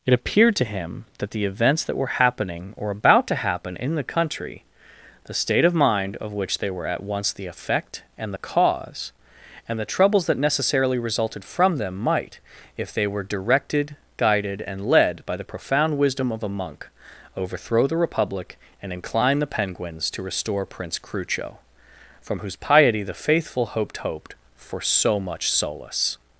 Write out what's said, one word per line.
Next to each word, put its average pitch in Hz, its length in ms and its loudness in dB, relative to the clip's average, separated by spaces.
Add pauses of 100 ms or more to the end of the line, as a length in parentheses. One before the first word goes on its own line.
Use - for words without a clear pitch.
It 127 80 6
appeared 214 420 4
to 123 100 0
him 95 400 -6 (140)
that 104 120 -4
the 104 140 -2
events 117 400 2
that - 120 -2
were - 240 -2
happening 95 540 0
or 104 140 -4
about 139 380 6
to 175 80 0
happen 92 440 -4
in 151 160 0
the 151 80 -2
country, - 600 -4 (640)
the - 80 -10
state 113 300 2
of 175 120 4
mind 104 440 2
of 107 140 -6
which 98 240 -2
they 101 140 -2
were 87 160 -4
at 85 160 -4
once 101 280 -2
the 98 140 -8
effect - 560 -6 (160)
and 104 160 -6
the 98 60 -6
cause, - 760 -2 (560)
and 113 100 -2
the 107 60 -2
troubles 196 420 4
that 143 120 2
necessarily 135 600 2
resulted 113 460 -2
from 180 340 2
them 95 200 -4
might, 123 400 0 (380)
if 101 160 -6
they 107 160 0
were 98 160 -2
directed, 139 720 0 (200)
guided, 104 500 2
and 98 200 -6
led 113 400 4
by 90 100 -4
the 95 80 -8
profound 151 540 0
wisdom 131 320 2
of 110 140 -4
a 101 40 -4
monk, 92 380 -6 (500)
overthrow 95 500 0
the 160 100 -2
Republic 101 600 -2 (240)
and 95 120 -6
incline 120 480 0
the 147 60 0
Penguins 87 640 -4
to 95 120 -8
restore 98 420 -2
Prince - 340 -8
Crucho, - 580 -6 (640)
from - 180 -6
whose 95 180 -8
piety 131 440 4
the 95 120 -6
faithful 151 540 0
hoped - 300 -4
hoped - 380 -6 (240)
for - 220 -10
so 107 400 2
much 87 280 -4
solace. - 680 -2 (220)